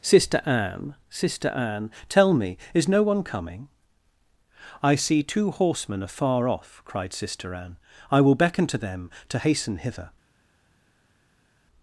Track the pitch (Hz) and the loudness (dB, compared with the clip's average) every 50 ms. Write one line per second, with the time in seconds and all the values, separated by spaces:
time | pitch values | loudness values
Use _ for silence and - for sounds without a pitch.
0 | - - 208 180 - - - - - 160 127 117 101 90 92 92 92 143 - _ | 4 6 6 6 6 4 -2 -2 0 0 0 0 0 -4 -6 -10 -12 -12 -14 _
1 | _ _ - - - 175 - - - 143 - 131 123 110 104 104 107 110 - - | _ _ -8 -4 -4 -4 -4 -2 -4 -4 -2 -2 -4 -4 -4 -6 -8 -10 -12 -18
2 | - - - 196 196 190 180 123 101 90 95 - - - - 175 147 180 190 208 | -16 2 4 6 6 6 4 2 2 -2 -6 -10 -16 -2 0 0 2 4 2 2
3 | 214 208 202 202 185 - - 98 85 82 87 101 135 - _ _ _ _ _ _ | 2 2 0 -2 -2 -4 -8 -8 -8 -8 -12 -14 -16 -18 _ _ _ _ _ _
4 | _ _ _ _ _ _ _ _ _ _ _ _ - - - - - 143 147 143 | _ _ _ _ _ _ _ _ _ _ _ _ -20 -20 -10 -2 2 2 2 2
5 | - - 160 151 147 - - 214 214 196 - - 190 170 147 - - - 101 95 | 2 2 2 0 0 0 -2 0 0 -2 0 0 0 0 0 -2 -6 -6 -6 -6
6 | 95 - - - 147 131 127 123 120 127 107 90 - - - - _ - - 101 | -6 -8 -4 -2 0 0 2 2 0 0 -2 -4 -6 -18 -20 -20 _ -8 -8 -6
7 | 92 92 - - 104 95 - - - 92 90 90 90 90 90 - _ _ - - | -6 -6 -8 -10 -8 -10 -10 -12 -10 -10 -10 -10 -12 -14 -16 -20 _ _ -20 -20
8 | - - 139 139 139 139 135 127 170 175 - - 175 147 - 113 113 95 92 92 | -6 0 4 6 6 6 6 4 2 0 2 0 0 0 -2 -6 -6 -6 -8 -8
9 | 90 87 - - - _ - 131 - 156 151 - - 120 101 90 - 127 - - | -10 -14 -16 -20 -12 _ -6 0 0 0 0 0 -2 -6 -8 -6 -6 -8 -8 -8
10 | 82 - _ _ _ _ _ _ _ _ _ _ _ _ _ _ _ _ _ _ | -16 -16 _ _ _ _ _ _ _ _ _ _ _ _ _ _ _ _ _ _
11 | _ _ _ _ _ _ _ _ _ _ _ _ _ _ _ _ | _ _ _ _ _ _ _ _ _ _ _ _ _ _ _ _